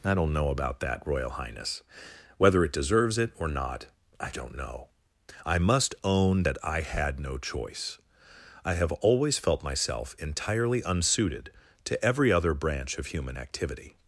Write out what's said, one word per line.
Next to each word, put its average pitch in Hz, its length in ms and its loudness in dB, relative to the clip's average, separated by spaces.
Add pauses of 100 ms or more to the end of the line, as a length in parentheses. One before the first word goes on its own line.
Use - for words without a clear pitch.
"I 98 100 2
don't 80 200 2
know 76 160 2
about 65 300 -2
that, 65 260 -4
Royal 65 260 -2
Highness. 55 520 -8 (540)
Whether 95 260 8
it 78 100 0
deserves 110 440 2
it 117 200 -2
or 82 100 -4
not, 65 400 -4 (320)
I - 120 -8
don't 62 240 -10
know. 60 340 -10 (560)
I 85 140 0
must 113 360 4 (100)
own 95 400 4
that 71 200 0
I 80 200 -2
had 73 380 -2
no 67 180 -6
choice. - 600 -8 (680)
I 87 100 0
have 85 180 2
always 127 460 4
felt 78 240 0
myself 69 560 -4
entirely 113 640 -2
unsuited 90 680 0 (340)
to - 200 -4
every 127 280 4
other 85 200 4
branch 69 460 -4
of 69 80 -8
human 65 320 -6
activity. 64 600 -8 (120)